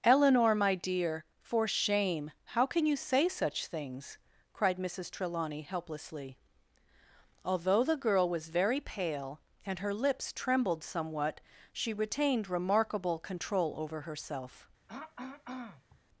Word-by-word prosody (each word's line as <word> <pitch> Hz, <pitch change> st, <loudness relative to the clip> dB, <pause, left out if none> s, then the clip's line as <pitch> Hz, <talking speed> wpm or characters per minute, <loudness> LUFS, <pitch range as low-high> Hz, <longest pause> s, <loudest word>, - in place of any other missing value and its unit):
"Eleanor, 250 Hz, -3 st, +7 dB
my 200 Hz, -2 st, +4 dB
dear, 175 Hz, -3 st, -2 dB, 0.2 s
for 225 Hz, -1 st, +1 dB
shame! 190 Hz, -8 st, +1 dB
How 245 Hz, +2 st, +2 dB
can 315 Hz, +2 st, +1 dB
you 300 Hz, -, +4 dB
say 275 Hz, +4 st, +3 dB
such -, -, -2 dB
things?" 140 Hz, -5 st, -8 dB, 0.3 s
cried 185 Hz, -3 st, +1 dB
Missus 185 Hz, 0 st, -5 dB
Trelawney 165 Hz, -5 st, -3 dB
helplessly. 155 Hz, -5 st, -8 dB, 1.1 s
Although 185 Hz, +5 st, +3 dB
the 315 Hz, +1 st, 0 dB
girl 195 Hz, -7 st, +4 dB
was 165 Hz, -2 st, -3 dB
very 190 Hz, -, +2 dB
pale, 155 Hz, -, -5 dB, 0.2 s
and 190 Hz, -2 st, -4 dB
her 200 Hz, +3 st, -2 dB
lips 265 Hz, +5 st, 0 dB
trembled 245 Hz, -, +1 dB
somewhat, 155 Hz, -3 st, -3 dB, 0.3 s
she 225 Hz, -, -2 dB
retained 220 Hz, +1 st, 0 dB
remarkable 185 Hz, -1 st, +1 dB
control 180 Hz, -1 st, -2 dB
over 155 Hz, 0 st, -5 dB
herself. 145 Hz, -4 st, -8 dB
185 Hz, 120 wpm, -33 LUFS, 160-220 Hz, 1.1 s, Eleanor